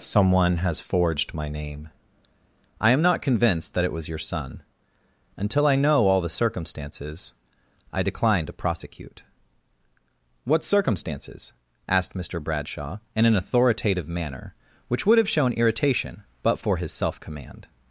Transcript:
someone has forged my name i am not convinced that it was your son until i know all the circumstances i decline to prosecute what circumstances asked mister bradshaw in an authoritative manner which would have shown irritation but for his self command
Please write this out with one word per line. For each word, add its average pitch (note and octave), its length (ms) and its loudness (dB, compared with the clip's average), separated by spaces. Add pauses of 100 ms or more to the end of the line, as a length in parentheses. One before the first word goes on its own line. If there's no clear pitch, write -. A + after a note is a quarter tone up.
someone F#2 540 4
has E2+ 220 0
forged E2+ 560 -2
my D2+ 120 -4
name D2+ 420 -8 (880)
i A2 100 2
am C#3 140 4
not F3+ 180 0
convinced G#2 540 0
that F2+ 100 2
it E2 60 -2
was D#2 180 -6
your D#2+ 80 -4
son D2 460 -6 (760)
until D3 300 2
i C#3 80 4
know C#3 320 4
all F#2+ 140 4
the E2 180 -2
circumstances D#2 960 -4 (600)
i F#2+ 80 0
decline F#2 460 2
to E2+ 60 -10
prosecute - 680 -6 (1200)
what D#3+ 200 2
circumstances - 880 0 (340)
asked - 280 0
mister F2 240 -4
bradshaw D2+ 580 -6 (180)
in A2+ 100 2
an A2+ 100 4
authoritative G2+ 760 0
manner E2 460 -6 (320)
which - 180 -4
would A3+ 140 6
have A3 100 0
shown B2+ 240 2
irritation A#2 720 0 (180)
but A2+ 140 2
for F#2+ 220 -2
his E2 140 -2
self - 280 0
command D2+ 480 -12 (220)